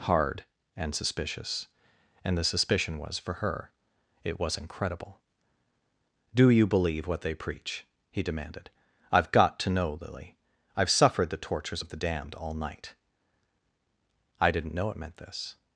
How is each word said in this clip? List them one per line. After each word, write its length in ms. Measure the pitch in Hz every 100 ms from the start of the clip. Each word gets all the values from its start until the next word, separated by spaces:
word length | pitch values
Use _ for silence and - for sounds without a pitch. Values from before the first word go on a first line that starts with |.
Hard 440 | - 85 71 - - _ _
and 200 | - 78
suspicious, 720 | - - - 76 - - - - _ _ _ _ _
and 140 | 92 87
the 60 |
suspicion 540 | 85 90 - 98 - 78
was 220 | 76 78
for 160 | -
her. 360 | 87 104 78 - _ _ _ _ _
It 160 | 85 82
was 180 | 82 -
incredible. 640 | 78 - 95 85 - - _ _ _ _ _ _ _ _ _ _ _
"Do 160 | 110 127
you 180 | 117 104
believe 400 | 98 87 78 76
what 140 | 82
they 120 | 82
preach?" 520 | 80 - 73 - - - _ _
he 120 | -
demanded. 480 | 90 78 76 - - _ _ _ _
"I've 200 | 90 82
got 280 | 120 90 -
to 100 | 98
know, 280 | 92 85 78
Lily. 360 | 76 - - _ _ _ _
I've 140 | - 95
suffered 400 | - 147 - 85
the 80 | 90
tortures 460 | - 82 - 85
of 80 | -
the 80 |
damned 400 | 78 85 80 76
all 180 | - 80
night." 420 | 78 76 - - - _ _ _ _ _ _ _ _ _ _ _ _ _ _
"I 120 | 87
didn't 240 | 82 78
know 160 | 85 107
it 60 | 90
meant 200 | 78 -
this." 400 | - - - - _